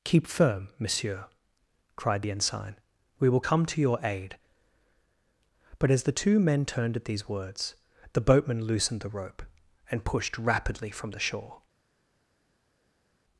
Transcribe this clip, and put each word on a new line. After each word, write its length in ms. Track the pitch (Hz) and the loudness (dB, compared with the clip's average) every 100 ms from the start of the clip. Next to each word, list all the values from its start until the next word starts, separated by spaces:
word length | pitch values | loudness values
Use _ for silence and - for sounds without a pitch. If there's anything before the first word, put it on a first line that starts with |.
"Keep 240 | - 170 - | 4 2 2
firm, 440 | - 156 98 98 _ | 2 2 2 -10 _
monsieur," 460 | 107 - 110 95 - _ _ _ _ _ _ - | -4 -4 -4 -8 -12 _ _ _ _ _ _ -6
cried 240 | 117 101 | -2 -2
the 100 | 104 | -2
ensign, 480 | 101 - 104 101 104 _ _ _ _ | -2 -4 -4 -10 -14 _ _ _ _
"we 100 | 131 | 2
will 120 | 127 | 2
come 260 | - 160 | 2 2
to 160 | 160 160 | 2 2
your 240 | 139 120 | 0 0
aid." 320 | 110 98 95 - _ _ _ _ _ _ _ _ _ _ _ _ _ - | -2 -6 -10 -16 _ _ _ _ _ _ _ _ _ _ _ _ _ 0
But 120 | 135 | 4
as 120 | 131 | 4
the 100 | - | 2
two 280 | - 202 214 | 0 4 6
men 240 | 170 143 | 4 2
turned 320 | 143 - 117 113 | 0 -2 -2 -2
at 80 | |
these 240 | - 104 - | -4 -6 -4
words, 480 | 101 95 - - - _ _ - | -6 -6 -8 -10 -10 _ _ -4
the 80 | 135 | 0
boatman 440 | 110 135 143 117 | 6 6 6 -2
loosened 360 | 113 110 - 110 | 0 0 0 -4
the 140 | 104 | -6
rope, 280 | 107 92 - - _ _ _ - | -8 -10 -12 -18 _ _ _ -8
and 140 | 120 | -6
pushed 320 | - 120 - - | -2 -2 -4 -2
rapidly 540 | 113 110 - - 107 | 0 0 -2 -4 -8
from 220 | - 110 | -10 -12
the 80 | 104 | -6
shore. 420 | - 104 104 - _ _ _ _ _ _ _ _ _ _ _ _ _ _ _ _ _ | -6 -6 -10 -20 _ _ _ _ _ _ _ _ _ _ _ _ _ _ _ _ _